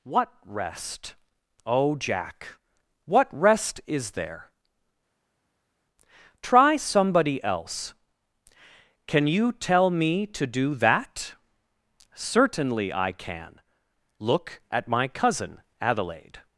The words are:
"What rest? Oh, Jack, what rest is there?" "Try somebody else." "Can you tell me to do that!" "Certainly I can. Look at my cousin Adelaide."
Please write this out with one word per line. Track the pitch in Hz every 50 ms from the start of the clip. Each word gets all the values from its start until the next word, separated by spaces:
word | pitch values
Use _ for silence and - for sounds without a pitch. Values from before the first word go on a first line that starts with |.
| _
"What | 123 151 240 240 - _ _ _
rest? | 95 101 104 95 85 - - - - - - - - - _ _ _ _ _ _ _ _ _ _
Oh, | 113 120 131 139 147 151
Jack, | 139 - - 104 92 85 - - _ - - - _ _ _ _ _ _ _ _ _ _
what | - 180 254 269 - -
rest | 131 175 208 220 208 - - - - _
is | - 151 143 120 101
there?" | - 95 82 80 82 - - _ _ _ _ _ _ _ _ _ _ _ _ _ _ _ _ _ _ _ _ _ _ _ _ _ _ _ _ _ _ _ _ _ _ - - - _ _
"Try | - - 254 247 269 294 311
somebody | 285 - - - 202 190 190 175 175 156 147 139 127
else." | - 104 95 85 82 - - - - - - _ _ _ _ _ _ _ _ _ _ _ _ _ - - - - _ _ _ _ _
"Can | - - 151 147
you | 147 160 202 226 247 226
tell | _ - - 180 180 190 185
me | 175 165 160 160 165 190 214
to | 202 - - 151
do | 123 113 127 135 143 147
that!" | 117 113 110 127 190 262 _ _ - - - - _ _ _ _ _ _ _ _ _ _ _ _ _ - _ _
"Certainly | - - - - 220 269 262 - - 143 131 120 110 101 92
I | 73 92 92 95
can. | 92 - - - 87 80 82 80 - - _ _ _ _ _ _ _ _ _ _ _ _
Look | 107 110 135 175 - - - - _ _
at | 110 117 -
my | - 117 120 127 135
cousin | _ - - 247 185 131 104 82 82 - _ _ _ _
Adelaide." | 101 117 120 104 95 87 82 78 _ - - - _ _ _